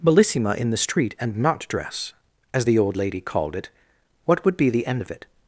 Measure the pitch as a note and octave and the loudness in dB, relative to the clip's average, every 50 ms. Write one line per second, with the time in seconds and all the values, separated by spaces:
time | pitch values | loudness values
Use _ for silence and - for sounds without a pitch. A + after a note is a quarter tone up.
0 | E3 E3 D#3 F#3 G#3+ - - C3 A2 G2+ G#2 - B2 A#2 A2+ G#2+ - - - F3+ | 4 6 6 6 6 6 2 0 0 0 0 0 0 -2 0 -2 -2 -2 0 0
1 | C3 G#2 - - B2 A#2 G#2 G#2+ B2 D#3+ D#3+ - - _ - - D2 - - - | 0 -2 -2 -6 -6 -6 -2 0 0 0 0 -2 -6 _ -6 -6 -6 -8 -10 -10
2 | - - _ _ _ _ _ _ _ _ - C3 A#2 A#2+ A2+ A2 G#2 G2 G2 G2 | -12 -12 _ _ _ _ _ _ _ _ -4 0 2 2 4 4 2 0 0 -2
3 | G2 G2 - F#2 - - - F2+ D#2 D#2 D#2 F#2+ - - _ _ _ _ _ _ | -4 -4 -6 -8 -10 -4 -4 -4 -4 -2 -6 -10 -12 -12 _ _ _ _ _ _
4 | _ _ _ _ _ - E3+ - - F#3+ F3+ - D3+ B2+ A2+ A#2+ A#2 - B2+ B2 | _ _ _ _ _ 0 0 2 2 -2 0 2 0 2 2 0 -2 -2 -4 -6
5 | F#2+ - - - - _ _ _ _ | -6 -8 -12 -14 -14 _ _ _ _